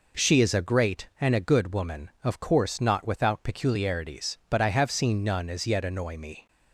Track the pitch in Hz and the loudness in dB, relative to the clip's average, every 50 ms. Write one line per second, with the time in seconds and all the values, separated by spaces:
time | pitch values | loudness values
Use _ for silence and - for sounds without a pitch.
0 | _ _ _ - - - 165 131 120 98 - 101 90 - 117 127 120 101 92 - | _ _ _ -2 2 4 6 6 6 4 2 -2 0 2 2 2 2 2 -2 -6
1 | - - _ _ 143 131 123 107 90 - 151 127 95 90 95 101 90 82 76 71 | -12 -20 _ _ 0 2 2 2 4 4 4 4 4 0 -4 -4 -4 -4 -6 -10
2 | 73 - _ _ - 127 - - - - 170 143 101 - - - 123 117 101 95 | -12 -16 _ _ -4 -4 -4 -4 -2 2 2 2 2 0 -2 0 2 2 2 0
3 | - 113 98 - 127 110 107 - _ 107 98 - - 135 117 104 98 98 90 85 | 0 -4 -2 0 0 0 0 -2 _ -8 -8 -2 -2 -2 0 0 0 0 -2 -2
4 | 80 76 71 - - - - _ _ _ - 110 110 107 92 131 143 139 - - | -6 -8 -10 -8 -8 -8 -8 _ _ _ 0 0 2 2 2 0 0 0 0 -2
5 | 143 120 107 101 101 107 95 90 87 85 87 90 - 113 107 98 90 90 92 98 | 0 0 0 0 0 0 -2 -2 -4 -6 -8 -6 -2 -2 -2 0 -2 -4 -6 -6
6 | 87 82 82 80 78 76 78 - _ _ _ _ _ _ | -6 -8 -8 -10 -12 -12 -14 -16 _ _ _ _ _ _